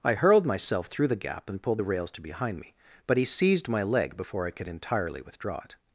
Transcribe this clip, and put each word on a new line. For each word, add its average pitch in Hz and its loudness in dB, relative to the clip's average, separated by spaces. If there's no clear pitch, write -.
I 120 4
hurled 190 6
myself 98 -2
through 143 0
the 120 2
gap 73 -10
and 98 -8
pulled 110 0
the 107 -2
rails 92 -2
to - -16
behind 85 -6
me, - -20
but 127 4
he 127 4
seized 185 2
my 107 2
leg 98 0
before 90 -4
I 87 -4
could 87 -10
entirely 82 -4
withdraw - -8
it. - -20